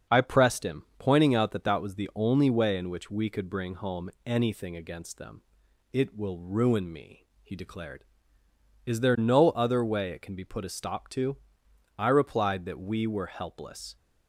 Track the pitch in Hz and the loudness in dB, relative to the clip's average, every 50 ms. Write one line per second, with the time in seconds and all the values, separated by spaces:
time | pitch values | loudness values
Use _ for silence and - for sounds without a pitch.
0 | _ _ 117 127 127 - - 135 131 120 - - - 92 78 76 - _ _ _ | _ _ 4 4 4 4 4 6 6 6 2 -2 -6 -8 -8 -8 -16 _ _ _
1 | - 127 139 151 156 143 123 113 110 104 - 98 _ 107 101 90 85 101 92 104 | 2 4 4 6 6 6 4 4 2 0 -2 -4 _ 0 0 0 -2 -6 -6 -6
2 | 101 - _ 104 110 117 127 143 143 135 120 113 110 107 98 90 90 90 90 85 | -8 -6 _ 0 2 4 4 4 4 4 4 4 2 2 0 -2 -4 -6 -6 -8
3 | - - 101 104 110 107 - 107 95 87 98 95 92 90 92 90 107 95 92 87 | -8 -8 -4 -4 -4 -2 -4 -6 -6 -4 -6 -6 -6 -6 -8 -8 -6 -6 -6 -6
4 | 87 82 _ _ _ 120 120 120 120 113 101 - 101 90 85 85 80 80 85 82 | -8 -10 _ _ _ -2 0 0 0 0 -2 -4 -10 -10 -10 -10 -10 -10 -12 -12
5 | 85 - - - 80 - 107 - _ _ _ _ _ _ _ _ _ _ - 127 | -12 -14 -14 -14 -16 -16 -16 -20 _ _ _ _ _ _ _ _ _ _ -2 0
6 | 135 - - 107 104 98 90 85 87 90 98 107 120 123 117 104 90 85 80 76 | 0 0 -2 -6 -6 -6 -6 -8 -8 -2 0 2 4 4 4 2 0 -4 -10 -14
7 | 57 50 - _ _ _ _ _ _ _ 196 180 90 - - 95 82 73 - - | -16 -18 -20 _ _ _ _ _ _ _ -12 -12 -12 -12 -12 -12 -12 -12 -14 -16
8 | _ _ _ _ _ _ _ _ _ _ _ _ _ _ _ _ _ 127 117 113 | _ _ _ _ _ _ _ _ _ _ _ _ _ _ _ _ _ -4 -2 2
9 | 123 127 123 113 113 117 123 139 165 165 - 117 120 120 123 123 120 110 107 104 | 4 4 4 4 4 6 8 8 8 6 4 2 0 2 2 0 0 0 -2 -2
10 | 98 90 80 - - 104 98 92 95 _ - 110 95 92 - - - 95 95 - | -2 -4 -8 -10 -12 -12 -10 -10 -10 _ -8 -8 -8 -8 -10 -8 -8 -6 -8 -8
11 | - - - 131 131 131 139 - _ _ _ _ _ _ _ _ _ _ _ - | -10 -8 -6 -4 -4 -4 -4 -8 _ _ _ _ _ _ _ _ _ _ _ -2
12 | 101 120 135 147 135 - - 117 104 101 95 92 87 92 87 73 92 98 110 110 | 0 4 4 4 2 2 0 0 2 2 0 -2 -4 -8 -8 -8 -6 -4 -2 -2
13 | 110 113 107 101 92 - - - 95 82 _ - 73 - - - - - - _ | -2 -2 -2 -4 -6 -6 -8 -10 -10 -10 _ -12 -14 -14 -14 -14 -16 -16 -16 _
14 | _ _ _ _ _ | _ _ _ _ _